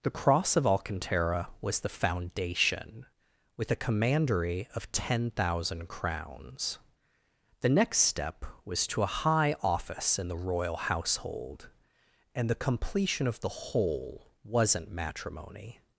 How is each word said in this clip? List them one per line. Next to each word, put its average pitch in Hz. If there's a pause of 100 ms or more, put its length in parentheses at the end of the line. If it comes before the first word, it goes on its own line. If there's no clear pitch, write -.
The -
cross -
of 147
Alcantara 90 (120)
was -
the -
foundation, 87 (500)
with 113
a 117
commandery 110
of -
ten 120
thousand 87
crowns. 78 (800)
The 127
next 175
step - (200)
was 90
to -
a 98
high 156
office -
in 90
the 85
royal 87
household, - (680)
and 117
the 113
completion 139
of -
the 98
whole 73 (100)
wasn't 104
matrimony. 85 (180)